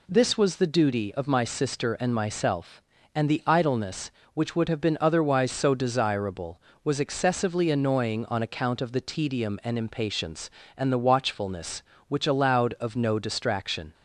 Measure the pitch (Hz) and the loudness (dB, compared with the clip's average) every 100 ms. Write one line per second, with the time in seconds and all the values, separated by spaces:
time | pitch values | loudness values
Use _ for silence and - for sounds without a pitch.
0 | - 190 247 - 202 - 180 170 147 123 | 2 4 4 4 2 2 2 4 4 2
1 | 101 139 135 131 117 - 135 - 120 110 | -2 -4 0 0 0 -2 -4 -2 -4 -2
2 | 123 117 107 - 127 90 - - _ _ | 0 0 -2 -2 -2 -2 -6 -20 _ _
3 | _ 156 147 151 - 165 156 120 101 92 | _ -2 0 0 2 2 4 0 -4 -8
4 | - _ _ - 160 170 165 160 165 156 | -14 _ _ -4 -2 0 0 0 0 2
5 | 160 165 151 131 127 - 147 131 127 123 | 2 2 2 2 0 2 2 2 0 0
6 | 110 101 101 92 85 87 _ _ 151 143 | 0 0 -2 -6 -12 -12 _ _ -2 -2
7 | 143 - 180 175 190 175 170 143 139 135 | -2 0 0 0 -2 0 0 2 2 2
8 | 117 110 117 117 113 - 127 123 123 127 | 2 -2 -2 -2 -2 -2 -2 -2 -2 -4
9 | - - 151 131 107 101 117 117 110 - | -4 -4 -2 -2 -2 -4 -4 -4 -4 -4
10 | 107 - 82 78 - - - - 135 127 | -4 -4 -6 -10 -14 -18 -20 -4 0 2
11 | 123 131 - - 101 90 82 - _ - | 4 4 2 -6 -6 -6 -10 -12 _ -20
12 | _ 143 160 139 135 127 120 - 120 117 | _ -2 0 2 4 4 2 -2 -6 0
13 | 117 107 104 - 123 98 - - 80 _ | 0 0 -2 -4 -2 -2 -4 -8 -8 _